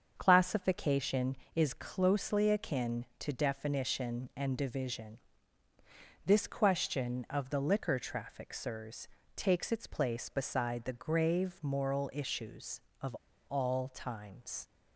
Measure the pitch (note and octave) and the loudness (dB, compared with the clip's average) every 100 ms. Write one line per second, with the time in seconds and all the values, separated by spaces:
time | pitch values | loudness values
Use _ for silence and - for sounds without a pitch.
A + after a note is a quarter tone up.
0 | _ - - F3+ F3+ G3 - F3+ - C#3 | _ 0 8 8 8 0 0 0 2 2
1 | - C3 B2+ C3+ - - D3+ - - - | 2 0 0 -4 -4 2 2 0 -8 2
2 | F#3 G#3 - G#3 G#3+ G#3 - C3+ A#2+ A#2+ | 4 4 2 2 4 2 0 -2 0 -2
3 | A#2+ _ - B2+ C#3+ C#3 D3 C#3 B2+ - | -6 _ -6 0 0 0 -2 0 -2 -2
4 | A#2+ A#2+ C3 - C#3 B2+ C3+ C3+ C3 - | -2 -4 -6 -4 -2 0 -2 -2 -4 -6
5 | A2 A2 _ _ _ _ _ _ - - | -10 -16 _ _ _ _ _ _ -20 -20
6 | - - D#3+ G#3 - - G3+ F3+ - D3 | -20 -10 4 4 4 2 4 4 0 -2
7 | A#2+ B2 - C#3+ C3 C#3+ C#3 G#3 - C3 | -2 -4 -2 -4 -2 -2 2 0 2 -2
8 | - A#2 G#2 - - - B2 A2 A2 - | -2 -8 -8 -14 -12 -8 -6 -6 -10 -12
9 | - - _ - - F3+ - A3+ - - | -16 -20 _ -2 2 2 0 -4 -4 0
10 | C3 A#2 - - - C3+ A#2+ A#2+ A2+ A#2+ | 0 0 -4 -6 -2 0 0 -2 -6 -8
11 | - E3 D#3+ F3 F#3 - C#3+ C#3 C3+ C#3 | -2 2 4 2 0 -4 -4 -2 0 -2
12 | C#3+ D3 C3+ - A2 A2+ - - _ _ | -2 -4 -6 -6 -8 -10 -12 -12 _ _
13 | C3+ A#2+ _ _ _ C#3 B2+ C3 C3 - | -8 -8 _ _ _ 0 2 0 -2 -6
14 | B2+ A2 G#2 A#2 - - - _ _ | -6 -6 -10 -14 -12 -12 -12 _ _